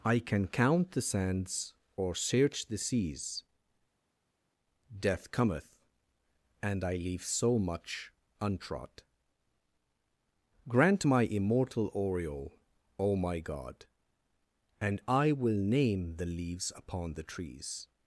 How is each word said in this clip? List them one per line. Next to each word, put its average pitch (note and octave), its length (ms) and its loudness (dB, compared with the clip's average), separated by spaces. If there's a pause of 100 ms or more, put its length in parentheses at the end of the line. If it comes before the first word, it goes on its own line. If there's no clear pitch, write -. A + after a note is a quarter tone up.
I A2+ 160 4
can G2+ 280 0
count D#3+ 440 4
the C3 100 0
sands F#2+ 720 -2 (220)
or F#2 200 -2
search - 540 0
the G#2+ 100 -4
seas, F2 680 -4 (1600)
Death G2 320 -2
cometh, G#2 460 -2 (880)
and G2+ 200 -2
I F#2 120 -2
leave F2+ 280 -4
so A#2 360 0
much - 540 -6 (280)
untrod. F#2 600 -6 (1600)
Grant D#3+ 380 6
my C3 200 6
immortal G#2+ 680 2
aureole, F2 600 -2 (440)
O G2+ 200 2
my F2+ 240 0
God, C2+ 460 -10 (920)
And G2+ 280 0
I C#3+ 240 4
will A#2+ 240 2
name G2 600 2
the F2 100 -4
leaves F2 500 -4
upon E2+ 380 -8
the D#2 100 -10
trees. - 640 -12 (180)